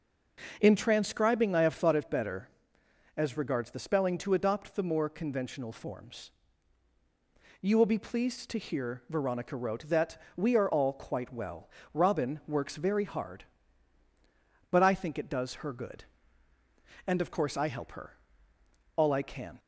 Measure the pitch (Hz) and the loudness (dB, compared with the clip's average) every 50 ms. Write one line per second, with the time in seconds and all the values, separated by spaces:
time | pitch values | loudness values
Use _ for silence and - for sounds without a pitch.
0 | _ _ _ _ _ _ _ - - - - - - 214 214 196 - 233 214 214 | _ _ _ _ _ _ _ -18 -18 -16 -2 6 6 6 8 6 4 2 2 2
1 | 202 - - - 214 220 247 214 226 202 185 165 165 160 135 - - 165 156 151 | 2 -2 0 0 2 2 4 2 2 2 4 4 4 4 2 4 4 4 4 4
2 | 147 - 156 131 110 101 92 95 113 - _ _ _ _ _ _ _ _ _ _ | 0 0 -2 -2 -2 -2 -4 -6 -10 -14 _ _ _ _ _ _ _ _ _ _
3 | _ _ _ - 156 143 120 151 143 120 135 120 117 - - - - - 202 196 | _ _ _ -2 -2 -2 -2 -4 -2 0 0 -2 -2 -4 -8 -12 -2 0 2 2
4 | 190 185 180 165 - 202 190 180 190 196 202 202 - - _ - 185 175 160 156 | 2 2 0 -2 0 2 2 2 2 0 0 -2 -6 -8 _ -4 -2 0 0 0
5 | 151 151 151 - 175 151 127 135 127 - - 143 123 113 113 - - 151 95 - | 0 -2 -4 -6 -6 -4 -2 -4 -4 -6 -8 -8 -8 -8 -10 -10 -10 -10 -10 -12
6 | 95 117 - - - - _ _ _ _ _ _ _ _ _ _ _ _ _ _ | -14 -16 -16 -18 -18 -18 _ _ _ _ _ _ _ _ _ _ _ _ _ _
7 | _ _ _ _ _ _ _ _ _ - - _ - 190 220 220 226 190 226 208 | _ _ _ _ _ _ _ _ _ -20 -18 _ 0 2 6 6 6 6 4 -2
8 | - - - 233 240 254 - - - - - 226 - - 180 143 127 120 123 127 | -2 -4 -4 -2 -2 -2 -4 -6 -10 -6 -6 -6 -6 -4 -4 -4 -4 -4 -6 -8
9 | _ - 160 156 135 131 123 120 120 - 139 123 123 113 110 123 - 147 165 160 | _ -4 -4 -2 0 0 -2 -2 -4 -6 -8 -4 -4 -4 -4 -6 -2 0 2 2
10 | 165 - - - - - _ - 185 240 247 220 202 - - 151 135 135 135 - | 2 0 -4 -20 -20 -14 _ 0 2 4 4 4 4 4 4 4 2 2 0 -4
11 | - - 147 127 123 - 131 117 104 90 85 80 - _ - - - - - 147 | -6 -4 -4 -4 -4 -6 -6 -6 -6 -6 -8 -10 -14 _ -20 -20 -20 -10 0 2
12 | 170 196 202 151 127 123 151 147 - - 147 147 139 - - 151 151 190 208 208 | 2 2 4 0 -2 -2 -4 -8 -8 -2 -2 -2 -2 -2 -8 -4 -2 0 0 0
13 | 208 - - 156 98 90 90 101 - _ _ _ _ _ _ _ _ _ _ _ | -2 -2 -4 -6 -6 -6 -12 -16 -18 _ _ _ _ _ _ _ _ _ _ _
14 | _ _ _ _ _ _ _ _ _ _ _ _ _ _ - 180 185 190 196 - | _ _ _ _ _ _ _ _ _ _ _ _ _ _ 4 6 6 6 4 2
15 | - 165 139 - 131 - 156 131 127 127 - - - 147 123 123 117 - - - | -4 -6 -6 -6 -6 -4 -4 -4 -4 -4 -8 -8 -8 -8 -6 -8 -10 -10 -10 -16
16 | - _ _ _ _ _ _ _ _ _ _ _ _ _ _ _ _ _ - - | -18 _ _ _ _ _ _ _ _ _ _ _ _ _ _ _ _ _ -20 -10
17 | - - 180 175 175 - - - 151 143 - 143 147 156 117 - 82 - - - | -4 -2 0 0 -2 -2 0 -2 -2 0 0 -2 -2 -2 -2 -6 -10 -10 -12 -14
18 | - - - _ _ _ _ _ - _ _ _ _ _ _ _ _ _ _ - | -14 -14 -18 _ _ _ _ _ -20 _ _ _ _ _ _ _ _ _ _ 2
19 | 156 151 139 139 139 - - 135 110 85 - - _ | 2 4 2 0 -2 -6 -10 -10 -10 -12 -14 -18 _